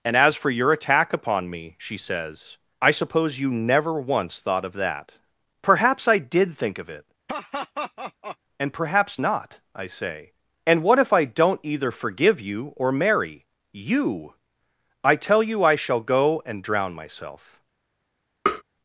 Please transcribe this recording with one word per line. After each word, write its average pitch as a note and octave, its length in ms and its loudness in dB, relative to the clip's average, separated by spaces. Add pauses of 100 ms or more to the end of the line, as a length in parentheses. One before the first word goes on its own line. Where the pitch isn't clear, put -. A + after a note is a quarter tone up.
'And A#2 140 2
as D3 180 6
for - 140 -4
your B2 220 0
attack D3+ 420 2
upon G2 360 -4
me,' E2 280 -12
she - 200 -12
says, D#2+ 600 -10 (240)
'I C3+ 100 4
suppose D#3 480 -2
you C3+ 120 -2
never C#3 480 0
once A#2+ 400 -4
thought F#2+ 260 -2
of F#2 80 -10
that?' F2 460 -6 (420)
'Perhaps A3+ 460 2
I A3+ 100 4
did E3+ 380 0
think A2 240 -4
of E2 100 -14
it, D2+ 160 -16 (1500)
and C#3 140 -4
perhaps E3+ 480 -2
not,' D#3+ 400 -2 (160)
I F#2+ 100 -8
say. D#2+ 480 -10 (320)
'And E3 180 4
what A3 140 6
if B3+ 160 2
I E3+ 120 4
don't E3 380 0
either C#3+ 280 -2
forgive B2+ 500 0
you G2+ 340 -8
or B2+ 160 0
marry, C3+ 540 -2 (260)
you?' G#2+ 600 -4 (680)
'I C#3+ 140 6
tell G#3+ 260 2
you A3 200 0
I D#3 120 6
shall B2+ 260 -2
go C3+ 420 2
and G#2+ 200 -10
drown G2 320 -2
myself. D2+ 680 -16 (1200)